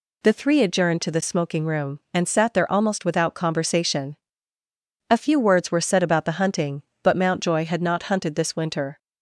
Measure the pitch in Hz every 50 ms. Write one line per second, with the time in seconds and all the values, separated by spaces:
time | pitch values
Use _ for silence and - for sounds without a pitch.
0 | _ _ _ _ - 214 220 - - 277 302 294 233 180 - - 180 170 170 170
1 | - 175 156 165 - - - 175 170 - - 160 156 160 156 151 143 139 139 -
2 | _ _ - 175 175 - - 220 214 233 _ 190 170 - 190 202 220 214 208 -
3 | - 175 160 180 170 165 _ - 185 165 160 165 160 - - 170 170 - - 147
4 | 135 139 147 _ _ _ _ _ _ _ _ _ _ _ _ _ _ _ _ _
5 | _ _ 233 233 - - 311 294 226 208 185 180 175 - 180 170 - - - 185
6 | 180 160 170 156 - 170 156 180 190 190 - - 151 143 139 143 _ _ _ _
7 | _ 185 - 175 185 185 185 - - 175 165 156 165 160 175 165 175 170 175 170
8 | - - 202 190 - 165 151 - 160 - - - 160 160 - 156 139 135 147 _
9 | _ _ _ _